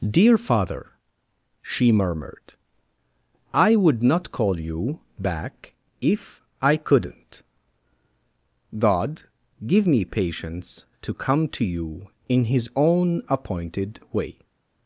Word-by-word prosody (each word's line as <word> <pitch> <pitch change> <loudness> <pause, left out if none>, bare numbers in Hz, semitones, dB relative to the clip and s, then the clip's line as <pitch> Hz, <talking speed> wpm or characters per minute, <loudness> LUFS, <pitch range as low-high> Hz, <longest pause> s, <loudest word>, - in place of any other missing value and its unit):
"Dear 225 - +7
father," 115 - -1 0.7
she 120 -1 +2
murmured, 90 -9 -2 1.0
"I 215 +6 +6
would 160 - +4
not 155 +9 +2
call 100 -7 0
you 80 - -5 0.2
back 90 -5 -6 0.3
if - - -1 0.2
I 140 +3 +4
couldn't. 130 - -1 1.3
God 110 - +1 0.4
give 205 +2 +3
me 130 - +3
patience 85 -3 -5 0.2
to - - -5
come 150 +3 0
to 120 - -2
you 85 0 -6 0.2
in 125 -1 +3
His 120 -1 0
own 170 +3 +3
appointed 95 -5 -4
way." - - -4
115 Hz, 105 wpm, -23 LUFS, -, 1.3 s, Dear